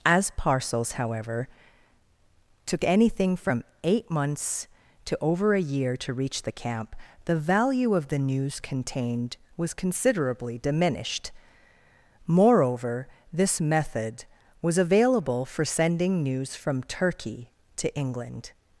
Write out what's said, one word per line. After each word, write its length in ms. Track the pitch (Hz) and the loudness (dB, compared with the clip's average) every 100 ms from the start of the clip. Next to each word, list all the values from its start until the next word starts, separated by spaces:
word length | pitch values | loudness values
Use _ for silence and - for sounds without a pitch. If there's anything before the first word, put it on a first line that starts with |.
As 260 | 156 175 196 | 6 4 2
parcels, 640 | - 160 131 - 117 117 | -2 0 0 0 -4 -2
however, 540 | - 117 113 113 117 123 - - _ _ _ _ _ _ _ _ _ | -4 -2 -4 -4 -4 -6 -12 -20 _ _ _ _ _ _ _ _ _
took 180 | - 170 | -6 0
anything 520 | 170 190 226 - 190 | 4 6 4 4 0
from 280 | 180 - 120 - _ | 0 -2 -2 -4 _
eight 260 | 160 226 - | 0 0 0
months 580 | 156 143 147 - - - _ _ _ | -2 -2 -4 -6 -6 -10 _ _ _
to 120 | - - | -8 -2
over 320 | 151 175 208 | 0 2 2
a 80 | 202 | 2
year 360 | 156 139 127 127 | 0 0 0 -2
to 160 | - | -4
reach 300 | 123 135 - | -4 -4 -4
the 80 | - | -8
camp, 440 | - 120 113 110 - - - | -6 -6 -6 -8 -12 -16 -10
the 100 | - | -2
value 600 | 165 151 196 254 254 247 | 0 2 2 2 2 2
of 120 | 190 139 | 2 0
the 120 | 143 | -2
news 400 | 135 135 139 - | 0 0 -2 -6
contained 760 | - 135 127 139 120 120 120 - - - | -6 -4 -4 -4 -2 -2 -4 -8 -16 -6
was 160 | 170 | -6
considerably 840 | - 185 180 254 214 131 123 120 120 | -2 -4 2 2 2 -2 -2 -8 -4
diminished. 760 | 143 151 175 107 113 - - - - _ _ _ _ _ _ _ - | -2 2 2 0 -6 -8 -10 -16 -20 _ _ _ _ _ _ _ 0
Moreover, 800 | 175 220 226 131 123 120 120 135 - - | 6 8 6 4 0 -4 -6 -8 -18 -8
this 260 | 160 190 - | 0 0 2
method 680 | 151 156 147 113 110 117 - _ _ _ | 2 2 0 -4 -6 -8 -20 _ _ _
was 160 | 170 170 | 0 2
available 680 | 175 196 247 247 135 123 | 4 6 6 2 0 -2
for 200 | 131 - | -2 -2
sending 580 | 151 - 165 170 180 185 | -2 2 2 2 2 2
news 320 | 139 131 135 | 0 -2 -4
from 280 | - - 131 | -6 -4 -4
Turkey 680 | - - 180 - 110 110 120 _ _ - | -4 -2 -2 -2 -10 -10 -16 _ _ -6
to 160 | - | -4
England. 560 | - 135 123 120 123 - _ _ _ | -2 -4 -4 -8 -12 -14 _ _ _